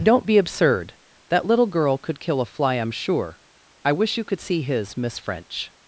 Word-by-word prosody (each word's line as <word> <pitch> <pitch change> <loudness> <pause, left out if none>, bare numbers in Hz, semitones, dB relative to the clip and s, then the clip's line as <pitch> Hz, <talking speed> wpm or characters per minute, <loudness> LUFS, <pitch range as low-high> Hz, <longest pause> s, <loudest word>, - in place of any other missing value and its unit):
"Don't 240 +3 +6
be 215 -1 +6
absurd! 180 -4 +1 0.3
That - - +2
little 235 +1 +5
girl 150 -8 +1
could 155 0 -6
kill 155 -6 -1
a - - -1
fly, 130 +3 0
I'm 115 -2 -2
sure. 115 - -3 0.5
I 145 - +5
wish 215 +8 +1
you 230 - -3
could 195 -3 -4
see 175 -4 -2
his, 125 -8 -3
Miss 120 -1 -4
French. - - -7
160 Hz, 205 wpm, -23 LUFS, 130-210 Hz, 0.5 s, Don't